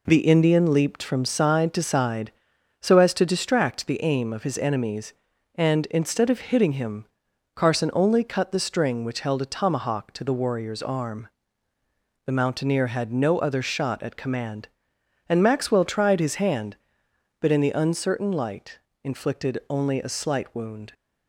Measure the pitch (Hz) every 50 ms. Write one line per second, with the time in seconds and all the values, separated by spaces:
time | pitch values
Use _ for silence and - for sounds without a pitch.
0 | _ - 160 147 - 160 160 165 160 170 170 170 175 165 143 143 143 143 - _
1 | - - 147 131 127 - - - 156 151 156 160 160 165 - 180 156 - - 139
2 | 127 120 113 110 110 113 _ _ _ _ _ _ _ _ _ _ - - 190 180
3 | 180 175 - - 185 165 185 175 - - 262 240 180 127 - - - - 139 -
4 | - 165 147 131 120 113 110 110 - 143 127 - 107 143 143 131 120 110 104 107
5 | 107 - _ _ _ _ _ _ _ _ _ - 165 156 156 156 151 - - 165
6 | 160 - - - 233 240 254 - - - 254 247 208 160 135 135 123 110 104 107
7 | 110 _ _ _ _ _ _ _ _ _ _ - 175 160 156 - 160 160 - 170
8 | 185 208 226 233 233 233 - 196 180 - - 185 - - - 180 156 135 120 117
9 | 117 117 120 - - 143 135 131 135 - - - 202 190 156 127 110 123 113 104
10 | - - _ - 131 135 131 123 127 123 120 117 113 110 110 107 - - 131 131
11 | 123 117 107 107 110 - _ _ _ _ _ _ _ _ _ _ _ _ _ _
12 | _ _ _ _ _ - 131 131 127 131 127 - 135 139 139 135 127 123 117 123
13 | 120 110 117 127 139 156 175 - - 151 131 131 127 - - - 151 127 110 -
14 | - 113 - - - 135 127 123 120 113 107 107 - _ _ _ _ _ _ _
15 | _ _ _ _ _ _ 170 175 190 226 269 277 - - 226 190 170 - - 208
16 | 208 202 196 170 165 143 - - 202 196 151 113 107 104 95 _ _ _ _ _
17 | _ _ _ _ _ _ _ _ - 151 151 147 143 143 - 147 156 160 165 -
18 | - 180 190 - 202 202 190 151 123 110 98 110 _ - - _ _ _ _ _
19 | _ 139 127 - - 147 131 _ - 135 120 - _ _ 143 139 139 139 135 131
20 | - 127 - - - 160 143 131 - - _ 117 113 113 110 107 107 107 _ _
21 | _ _ _ _ _